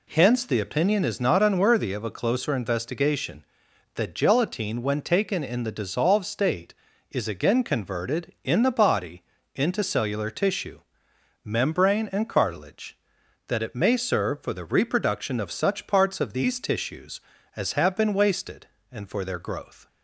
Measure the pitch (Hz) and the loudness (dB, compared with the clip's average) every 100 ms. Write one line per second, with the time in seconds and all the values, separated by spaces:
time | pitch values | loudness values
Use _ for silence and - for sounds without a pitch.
0 | _ 156 185 247 - 120 101 147 185 214 | _ 4 6 6 2 0 0 0 2 2
1 | 139 101 123 170 208 185 208 226 107 101 | 0 0 2 4 4 4 2 2 0 -2
2 | 110 - 117 123 - 135 120 117 - 113 | -4 -2 -2 0 -2 -2 0 -2 -2 0
3 | 139 143 - 78 _ _ _ _ _ - | 0 0 -6 -12 _ _ _ _ _ -6
4 | 101 - 151 240 226 - 107 117 127 143 | -6 0 4 4 2 -4 -4 -2 -2 -2
5 | - 180 214 190 131 123 113 101 95 123 | 0 0 0 -4 -4 -4 -4 -4 -4 0
6 | 151 208 185 - 196 92 85 - _ _ | 2 2 0 -2 0 0 -8 -20 _ _
7 | _ 131 107 92 160 254 240 131 95 92 | _ -6 -4 0 2 2 2 -2 -2 -4
8 | 113 160 170 _ - 175 254 247 196 104 | -2 -4 -6 _ 0 2 2 4 4 4
9 | 82 87 _ _ _ - 151 185 202 131 | -2 -14 _ _ _ -2 -2 0 -2 0
10 | 107 107 107 - 196 - 82 71 _ _ | 0 -2 -4 0 0 0 -8 -12 _ _
11 | _ _ _ _ 110 113 139 160 190 208 | _ _ _ _ -4 0 2 2 2 2
12 | 220 196 226 151 101 82 76 - - _ | -2 -2 2 2 2 -2 -14 -16 -18 _
13 | _ _ _ _ - 113 110 120 185 247 | _ _ _ _ -4 -2 -2 0 0 0
14 | - 117 101 143 - 90 85 131 226 240 | 0 0 0 -4 -6 -8 -2 0 0 0
15 | 120 104 - 123 98 - 170 202 - 196 | 0 -2 -4 -4 -4 0 -2 -2 0 2
16 | 190 190 120 123 240 240 - 113 - 73 | 2 0 -4 0 -2 -2 -4 -4 -4 -10
17 | 69 - _ _ _ - 98 - 175 185 | -14 -16 _ _ _ -8 -4 0 0 2
18 | 214 196 208 - - 71 - _ _ 120 | 0 2 2 0 -8 -14 -18 _ _ -12
19 | 101 107 92 90 98 87 - - - _ | -6 -4 -4 -4 -4 -6 -8 -20 -20 _